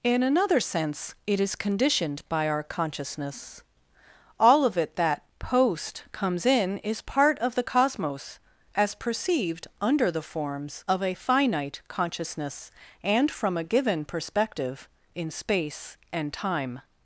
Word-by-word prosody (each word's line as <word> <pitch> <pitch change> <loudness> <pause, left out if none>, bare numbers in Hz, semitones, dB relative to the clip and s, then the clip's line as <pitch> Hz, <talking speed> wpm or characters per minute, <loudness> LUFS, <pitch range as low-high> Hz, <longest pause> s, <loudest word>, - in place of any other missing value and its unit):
In 245 +1 +4
another 340 +5 +4
sense 155 -9 -3
it 205 -1 +2
is 195 0 +1
conditioned' 200 - +1
by 155 -1 0
our 150 0 0
consciousness. 150 -3 -6 0.8
All 260 +5 +8
of 240 - +1
it 165 -3 -1
that'' 160 -4 +1 0.2
post 250 -10 +1
comes 180 -4 -2
in" 205 -7 +3
is 220 +1 -4
part 290 +2 +4
of 245 +1 0
the 250 - 0
cosmos 245 - 0 0.3
as 205 0 +2
perceived 230 - -1
under 250 +3 +3
the 165 -2 -3
forms 145 -2 -6
of 190 0 +2
a 185 -1 0
finite 230 - +1
consciousness 165 -5 -5 0.3
and 225 - +4
from 200 - -2
a 165 - -2
given 200 - +1
perspective 160 -5 -3 0.2
in 170 -2 -5
space 160 -2 -3
and 155 -4 -4
time. 140 -10 -3
185 Hz, 135 wpm, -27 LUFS, 155-240 Hz, 0.8 s, All